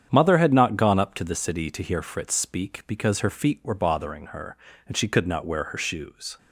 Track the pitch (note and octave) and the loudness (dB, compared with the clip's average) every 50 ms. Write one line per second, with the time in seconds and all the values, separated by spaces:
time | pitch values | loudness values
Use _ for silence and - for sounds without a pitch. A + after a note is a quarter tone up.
0 | _ _ - C3 D#3+ F#3+ F#3 E3 E3+ D#3 C3 C3 B2 A2 G#2+ G2 A2+ G#2+ G2 F#2+ | _ _ 4 6 6 8 6 6 6 6 6 6 6 6 4 2 4 4 4 4
1 | G2 - _ - F2+ E2+ E2+ - - - E2 E2+ E2 D2+ - - F#2 - F2+ E2 | 2 0 _ -8 -6 -6 -6 -4 -4 -4 -4 -4 -4 -6 -6 -8 -6 -4 -4 -4
2 | D#2+ - - E2+ E2 - - - - - - F2+ F#2+ - - - - - G#2+ - | -4 -6 -10 -10 -6 -4 -4 -4 -4 -4 -6 -8 -8 -8 -10 -18 -10 -10 -8 -2
3 | - G#2+ G2+ - - G2+ - - - D3 D3 - _ C3+ G#2+ G2 F#2 E2 D#2 D2+ | 0 0 0 2 -2 -2 -2 0 -2 -2 -2 -2 _ -8 -4 0 0 0 0 0
4 | D2 D2+ D2+ D2+ - - - D2+ - - - _ - - - - _ - A2 - | -2 -8 -10 -12 -14 -14 -12 -12 -12 -14 -16 _ -20 -20 -20 -20 _ -8 -4 -4
5 | - G#2 - A#2+ F2 F2+ F2 D#2 - E2 D#2+ D#2 C#2+ - - - - - - D#2+ | -4 0 0 0 0 2 -4 -4 -4 -4 -4 -4 -4 -6 -8 -8 -6 -6 -6 -8
6 | C#2+ - _ _ - - - _ _ _ | -10 -14 _ _ -14 -14 -14 _ _ _